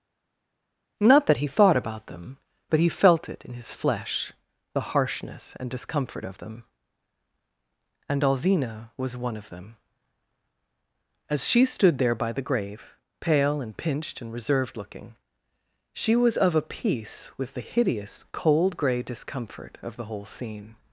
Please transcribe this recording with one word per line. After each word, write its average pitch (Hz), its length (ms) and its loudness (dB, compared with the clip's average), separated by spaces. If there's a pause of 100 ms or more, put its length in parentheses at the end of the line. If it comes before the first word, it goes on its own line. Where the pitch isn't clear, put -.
(1000)
Not 254 280 6
that 147 100 4
he 143 100 -2
thought 185 300 6
about 113 300 -4
them. 131 300 -12 (320)
But 156 120 2
he 170 80 4
felt 170 400 6
it - 160 -12
in 123 80 -10
his 120 200 -10
flesh, - 600 -4 (400)
the - 180 -2
harshness - 680 -2
and 123 140 -6
discomfort - 540 -4
of 95 140 -10
them. 113 260 -12 (1400)
And 143 140 0
Alvina 135 720 0
was 123 220 -4
one 120 180 -4
of 107 140 -12
them. 95 260 -14 (1500)
As - 180 0
she 240 200 4
stood 175 320 4
there 120 160 2
by 117 180 -2
the 123 80 -4
grave, 107 540 -4 (260)
pale 147 400 2
and 110 160 -6
pinched 151 460 -4
and 113 100 -8
reserved 127 460 -2
looking, 107 360 -12 (800)
she - 240 2
was 240 220 4
of 180 160 2
a 156 80 4
piece - 760 -4
with 131 160 -6
the - 80 -6
hideous 120 720 -2
cold 170 460 2
grey 127 240 0
discomfort - 800 -8
of 117 160 -8
the 113 80 -6
whole 104 180 -6
scene. 110 520 -10 (160)